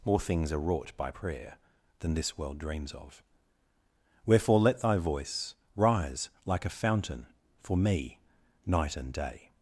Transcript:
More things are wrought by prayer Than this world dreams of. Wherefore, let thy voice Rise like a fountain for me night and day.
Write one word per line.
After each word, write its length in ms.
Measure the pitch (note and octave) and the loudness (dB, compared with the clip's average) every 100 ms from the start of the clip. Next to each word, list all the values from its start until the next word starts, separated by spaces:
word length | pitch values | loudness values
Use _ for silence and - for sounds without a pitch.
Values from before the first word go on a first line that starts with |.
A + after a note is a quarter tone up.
More 160 | A2+ G2+ | 2 0
things 320 | - E2+ D#2 | 2 0 0
are 80 | D2+ | -2
wrought 320 | D#2+ E2 - - | -2 -2 -4 -8
by 140 | C2+ | -10
prayer 500 | - F2+ C#2+ A#1 - _ _ _ _ | -6 -8 -8 -12 -20 _ _ _ _
Than 140 | E2 | -2
this 240 | D#2+ - - | -2 -4 -6
world 200 | D2 D2 | -10 -8
dreams 340 | D#2 D#2 C#2+ | -6 -6 -8
of. 300 | - C#2+ - _ _ _ _ _ _ _ _ _ _ - | -12 -18 -20 _ _ _ _ _ _ _ _ _ _ 4
Wherefore, 340 | A2 - G#2+ | 4 8 6
let 200 | A2+ B2+ | 6 4
thy 180 | A#2 G2+ | 2 2
voice 560 | E2+ C#2+ C#2 - - - _ - | 0 -2 -6 -8 -10 -16 _ 2
Rise 520 | A2 A2 D2 C2 - _ | 2 4 -2 -6 -12 _
like 220 | - F2+ - | -4 -2 -2
a 40 | |
fountain 580 | - A2+ A2 - C2 A#1 _ _ _ | -2 0 0 -2 -10 -12 _ _ _
for 160 | - F#2 | -2 2
me 420 | G2+ F2+ B1 - _ _ _ _ - | 2 2 -2 -12 _ _ _ _ 0
night 300 | F2+ D2 C#2+ | 0 0 -4
and 160 | C2 | -8
day. 400 | C#2+ C#2 A1+ - _ | -6 -6 -8 -20 _